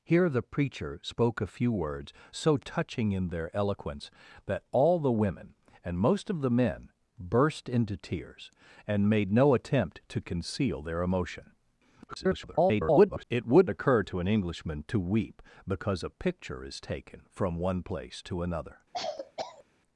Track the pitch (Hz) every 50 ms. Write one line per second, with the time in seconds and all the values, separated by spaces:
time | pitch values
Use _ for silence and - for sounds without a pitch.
0 | _ - 160 170 185 175 131 120 - _ - - 143 131 - - 90 73 71 -
1 | - - - - 117 120 117 - 107 - - - 120 120 113 98 80 76 71 69
2 | 73 - - - - - - - - 165 151 127 - - - 170 165 - - -
3 | 113 104 98 95 92 85 87 82 82 85 - 101 101 101 98 - - 95 73 73
4 | - - - - - - - - _ - 98 85 _ _ - 123 139 165 180 175
5 | 143 135 120 107 107 98 76 64 - - - _ _ - - - _ 90 87 87
6 | 101 139 202 196 - - 196 156 135 127 120 123 127 107 67 62 62 - _ _
7 | _ _ _ - 92 87 110 120 139 156 - - _ - 123 120 117 98 101 -
8 | - - - 80 64 62 - - - - _ _ - - - - - - 104 101
9 | 101 104 107 107 104 92 104 120 135 147 127 110 - - 147 131 98 85 - -
10 | _ _ - 104 - - 95 87 82 - - - 143 113 78 67 71 82 82 85
11 | 90 90 92 92 87 - - - - - _ _ _ _ _ _ _ _ _ _
12 | - _ - - - 190 180 - - - - - 170 190 214 107 - 156 156 151
13 | 208 190 - - - _ 117 120 113 117 123 180 190 170 101 - - 147 127 110
14 | 92 - - 90 87 95 110 110 92 87 80 - - 85 78 76 76 - - 107
15 | 87 87 104 113 90 - - - - - - - - - 98 - - 104 95 87
16 | - 78 _ _ - 185 - _ - - 73 64 67 67 - - - - 92 69
17 | - - - - _ _ _ - 110 90 85 82 87 95 92 90 85 - 98 73
18 | 64 62 - - - - 95 87 87 87 85 80 73 - - - _ _ _ 719
19 | - - - - - - _ - - 1017 - 605 _ _ _ _ _ _ _